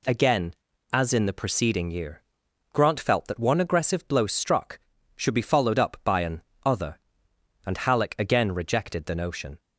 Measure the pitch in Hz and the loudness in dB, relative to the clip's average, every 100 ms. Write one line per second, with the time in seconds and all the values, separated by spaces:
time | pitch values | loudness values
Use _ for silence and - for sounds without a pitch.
0 | - 120 135 110 85 - _ _ _ 127 | -2 2 4 2 -2 -8 _ _ _ 0
1 | 123 120 101 - 98 - 117 90 85 85 | 2 2 2 -2 -4 0 0 0 -4 -6
2 | 76 76 _ _ _ _ _ - 147 156 | -8 -12 _ _ _ _ _ 2 2 2
3 | - 95 - - 117 165 180 175 160 180 | 0 0 0 -2 2 2 2 0 0 -6
4 | _ 135 107 - - 156 - - _ _ | _ 0 0 -4 0 -2 -2 -20 _ _
5 | _ - - 120 - 151 120 110 113 - | _ -4 0 0 2 2 4 2 0 0
6 | - 92 85 80 _ _ 135 110 87 - | 0 0 0 -6 _ _ -2 -2 -4 -10
7 | _ _ _ _ _ _ - 95 - 123 | _ _ _ _ _ _ -8 -4 0 0
8 | 107 - 101 123 107 90 82 117 - 85 | 0 -4 0 2 2 -2 -2 -4 -2 -8
9 | 78 85 87 - 69 73 _ | -4 -4 -4 -6 -12 -14 _